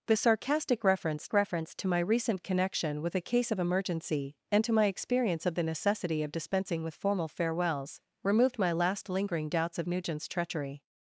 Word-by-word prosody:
The 220 -1 +5
sarcastic 245 +2 +2
reference 175 -6 +2
reference 180 -6 +1
to 190 - -3
my 175 -1 +2
recent 220 +1 +1
connection 185 -6 -1
with 170 +3 -1
a - - 0
case 240 +5 0
of 215 - 0
emergency, 165 -6 -1
and 205 +1 +4
to 235 - -2
my 220 -1 +5
experience 200 -3 0
of 180 -2 0
the 170 - +1
necessity 165 -1 0
of 150 - -4
dispensing 170 0 -2
with 160 -2 -6
formal 200 -5 0
farewells, 165 -3 -2 0.2
removed 235 +6 +4
my 185 -5 +2
last 175 +4 0
lingering 185 -5 -1
doubts 165 +1 -1
of 170 - -3
Nugent's 175 -3 -3
treachery. 145 -5 -4
180 Hz, 180 wpm, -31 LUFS, 165-205 Hz, 0.2 s, The